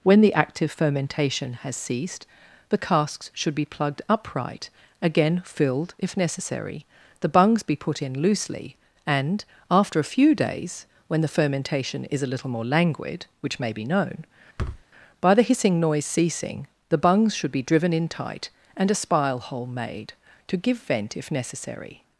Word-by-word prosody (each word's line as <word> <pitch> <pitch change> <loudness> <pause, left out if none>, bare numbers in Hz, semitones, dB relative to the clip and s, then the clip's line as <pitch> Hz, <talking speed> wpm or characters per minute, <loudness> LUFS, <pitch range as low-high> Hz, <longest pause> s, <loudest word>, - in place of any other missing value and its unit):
When 195 +3 +9
the 210 -2 +8
active 155 0 +1
fermentation 140 -3 -1
has 135 -3 -6
ceased, 125 +9 -5 0.4
the 210 - +3
casks 150 -7 0
should 165 -3 -2
be 150 -1 -1
plugged 145 -1 -4
upright, 220 +1 -2 0.3
again 170 +1 +3
filled, 150 +1 -1
if 190 0 -5
necessary, 180 -4 -3 0.3
the 175 - 0
bungs 200 +6 +6
be 150 - -1
put 155 +1 -5
in 135 -2 -5
loosely, 180 -5 -1 0.3
and, 150 +8 0 0.3
after 185 -3 +4
a 145 - -2
few 295 +3 +7
days, 175 -9 -4 0.2
when 155 - 0
the 155 - +2
fermentation 140 -4 -1
is 145 -1 -3
a 140 - -1
little 130 0 -5
more 115 -1 -4
languid 155 +2 0 0.2
(which - - -4
may 115 -3 -3
be 110 0 -8
known, 185 - -1 1.0
by 185 +2 +7
the 245 - +8
hissing 220 -7 +3
noise 155 -3 +1
ceasing), 165 -3 -1 0.2
the 165 - +3
bungs 205 +6 +5
should 155 -8 -3
be 135 -2 -1
driven 165 +6 +3
in 165 0 0
tight, - - -8 0.3
and 190 +2 +1
a 205 - +2
spile 140 -7 +1
hole 125 -1 -8
made, 115 -4 -8 0.3
to 190 - -2
give 250 +6 0
vent 110 - -3
if - - -11
necessary. 130 -6 -7
155 Hz, 165 wpm, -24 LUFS, 140-185 Hz, 1.0 s, When